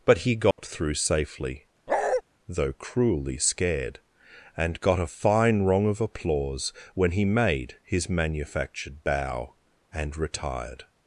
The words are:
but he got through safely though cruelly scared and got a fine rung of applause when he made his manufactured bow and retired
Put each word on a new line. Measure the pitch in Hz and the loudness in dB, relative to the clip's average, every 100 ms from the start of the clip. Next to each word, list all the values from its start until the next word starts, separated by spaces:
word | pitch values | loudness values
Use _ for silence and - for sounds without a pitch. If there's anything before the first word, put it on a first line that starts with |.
but | - 113 | 4 4
he | 127 | 4
got | 110 107 - | 2 2 2
through | - - 76 | -8 -4 -2
safely | 73 - 80 73 - 67 65 _ _ - - - 508 _ _ - | 0 0 0 -2 -6 -8 -8 _ _ -4 -2 0 -2 _ _ -8
though | 87 69 | -2 -2
cruelly | 67 - 123 120 80 69 64 | -4 -4 2 2 2 -2 -2
scared | - - 90 76 60 - _ _ - - - - | -2 0 0 0 -4 -10 _ _ -20 -20 -16 -2
and | 85 85 | -2 0
got | 98 90 | 2 2
a | 85 | -2
fine | - 107 107 117 107 | 0 2 4 4 4
rung | 95 95 104 | 4 4 2
of | 101 | 0
applause | 110 - 87 73 69 67 - - - | -4 -4 -2 0 -2 -6 -8 -10 -10
when | - 90 | 0 2
he | 92 | 4
made | 101 110 113 71 62 - | 2 4 2 0 -4 -14
his | - 90 - | -2 -2 0
manufactured | 87 80 76 71 76 67 - - 71 | 0 0 -2 -4 -4 -4 -6 -12 -6
bow | 78 71 67 62 60 _ _ _ _ | -2 0 -2 -6 -8 _ _ _ _
and | 82 73 78 | -6 -6 -4
retired | 78 - 73 64 60 62 - _ | -6 -4 -6 -6 -10 -14 -20 _